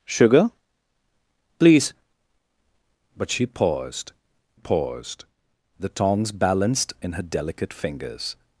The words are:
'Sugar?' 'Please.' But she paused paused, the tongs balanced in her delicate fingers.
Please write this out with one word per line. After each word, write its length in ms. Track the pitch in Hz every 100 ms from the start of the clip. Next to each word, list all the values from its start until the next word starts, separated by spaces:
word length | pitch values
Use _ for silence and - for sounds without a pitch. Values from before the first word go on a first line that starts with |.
'Sugar?' 460 | - - 117 135 226 _ _ _ _ _ _ _ _ _ _ _
'Please.' 340 | 165 151 - - _ _ _ _ _ _ _ _ _ _ _
But 140 | - 101
she 160 | -
paused 680 | 120 - 92 69 65 - - _ _ _ _
paused, 720 | _ - 87 67 62 58 - - _ _ _ _ _
the 100 | 92
tongs 440 | - 98 101 110
balanced 600 | 101 95 95 101 131 - -
in 120 | 92
her 100 | 87
delicate 500 | 87 80 76 - 98
fingers. 640 | - 160 143 131 113 - - _ _